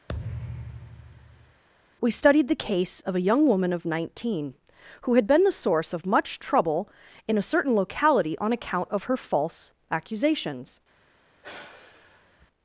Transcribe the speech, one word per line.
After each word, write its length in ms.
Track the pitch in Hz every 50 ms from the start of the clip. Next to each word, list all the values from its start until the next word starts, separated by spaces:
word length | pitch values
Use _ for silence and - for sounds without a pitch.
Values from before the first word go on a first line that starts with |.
| _ - - - - - - - - - - - - - - - - - - - - - - - - - - _ - _ _ _ _ _ _ _ _ _ _ _
We 100 | - 240
studied 360 | - - - 285 285 302 285
the 80 | 233 320
case 460 | - - - 208 175 185 - - -
of 120 | - - 180
a 60 | 180
young 260 | 180 190 220 285 311
woman 280 | 285 208 190 185 180 180
of 100 | 170 -
nineteen 680 | 170 156 165 165 - _ - - 233 214 160 147 139 - _ _ _ _ _ - - - -
who 140 | - 254 233
had 120 | 247 214
been 160 | 196 277 320 392
the 80 | 392
source 400 | - - - 214 165 156 165 -
of 140 | - 165 -
much 340 | 180 220 285 - - - -
trouble 480 | - - - 254 170 160 147 165 208 - - - - - - - _
in 80 | - 220
a 60 | 208
certain 340 | 196 - - 349 - 277 233
locality 640 | 208 185 - - - 294 311 294 220 160 156 160
on 160 | - 202 214 240
account 340 | 226 - - - 180 180 -
of 140 | - 196 -
her 140 | - 262
false 560 | 247 - - - 147 147 165 - - - - _ _ _ _
accusations. 880 | - 160 - - 226 202 247 302 311 - - 156 139 123 135 - - - _ _ _ _ _ _ _ _ _ _ _ _ _ - - - - - - - - - - - _ _ _ _ _ _ _ _ - _ _ _